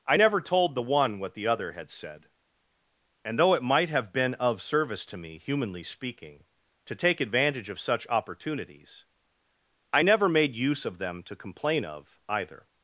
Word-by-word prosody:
I - - +6
never 210 -2 +6
told 180 -5 +2
the 125 - -2
one 130 -5 +1
what 95 -1 -8
the 105 +1 -6
other 115 0 -1
had - - -13
said. 75 0 -13 1.0
And 110 +1 -5
though 180 +3 +6
it - - +1
might 140 +7 +3
have 125 -10 -2
been 130 -1 +1
of 120 -2 0
service 150 -11 -1
to 100 - -12
me, 80 -2 -13
humanly 110 - -4
speaking, 80 - -10 0.4
to - - -8
take 175 -2 +2
advantage 130 -4 +1
of - - -9
such - - -2
opportunities, 75 0 -5 0.9
I 145 - +6
never 200 +3 +6
made 155 -6 +3
use 140 +5 -1
of 90 - -7
them 90 -2 -7
to - - -13
complain - - -3
of 75 -1 -14
either. - - -5
125 Hz, 180 wpm, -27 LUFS, 95-150 Hz, 1.0 s, I